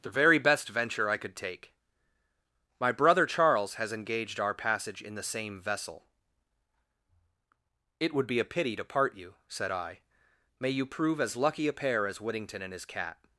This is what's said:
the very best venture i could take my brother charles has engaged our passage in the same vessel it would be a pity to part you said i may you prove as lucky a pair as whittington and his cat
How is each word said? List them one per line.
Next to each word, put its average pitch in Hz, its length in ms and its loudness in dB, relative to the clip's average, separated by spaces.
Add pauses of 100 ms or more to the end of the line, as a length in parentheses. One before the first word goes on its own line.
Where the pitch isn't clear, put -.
the - 80 -10
very 147 300 6
best 143 300 4
venture 113 400 -2
i 104 80 2
could 98 180 -8
take - 380 -10 (1040)
my 123 120 2
brother 160 340 6
charles 131 500 4
has 110 180 -4
engaged 110 460 -4
our 101 140 0
passage 107 480 -4
in 107 140 -12
the 101 80 -8
same 107 380 -6
vessel 92 460 -6 (1900)
it 160 140 0
would 139 120 2
be 120 140 0
a 107 60 2
pity 139 300 -2
to 98 80 -6
part - 320 0
you 95 200 -16 (120)
said 95 240 -6
i 87 300 -6 (580)
may 131 120 -2
you 135 160 -2
prove 160 340 -2
as 113 160 -2
lucky 151 320 0
a 139 60 -2
pair 117 320 0
as 98 140 -6
whittington 107 420 -6
and 95 100 -10
his 90 140 -12
cat 85 360 -8 (160)